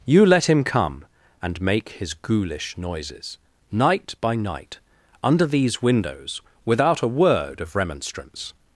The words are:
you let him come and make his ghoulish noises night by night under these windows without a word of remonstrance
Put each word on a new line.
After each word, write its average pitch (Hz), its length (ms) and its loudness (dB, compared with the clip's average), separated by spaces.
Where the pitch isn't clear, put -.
you 180 200 8
let 180 240 4
him 151 140 4
come 73 420 -2
and 87 200 -6
make 98 280 0
his - 240 -10
ghoulish 95 640 -4
noises 82 600 -10
night 147 480 0
by 113 160 -2
night 98 440 -8
under 160 220 4
these 139 360 0
windows 85 600 -2
without 135 360 2
a 127 60 0
word 117 540 0
of 85 140 -10
remonstrance 80 760 -6